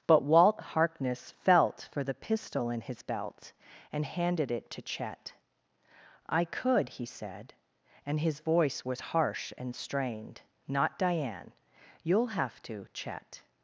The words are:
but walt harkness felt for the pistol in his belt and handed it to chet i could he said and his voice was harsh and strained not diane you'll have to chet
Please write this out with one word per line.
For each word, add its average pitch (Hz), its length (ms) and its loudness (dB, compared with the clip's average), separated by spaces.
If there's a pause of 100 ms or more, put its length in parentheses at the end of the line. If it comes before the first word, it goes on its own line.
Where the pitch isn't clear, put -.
but 151 160 6
walt 165 360 6
harkness 139 720 -2
felt - 600 4
for 139 120 -2
the 135 100 -2
pistol 143 560 -2
in 120 120 -2
his - 220 -8
belt - 500 -6 (380)
and 151 140 -2
handed 170 460 0
it 120 200 -4
to - 100 -10
chet - 520 -8 (920)
i 170 180 0
could 185 440 0
he - 160 -6
said 104 480 -12 (520)
and 151 140 0
his 151 200 0
voice 160 440 2
was 127 180 -4
harsh - 580 -2
and 123 180 -6
strained 117 680 -6 (260)
not 143 300 0
diane 147 540 -2 (520)
you'll 208 240 2
have 185 360 -4
to 107 300 -8
chet - 480 -10 (220)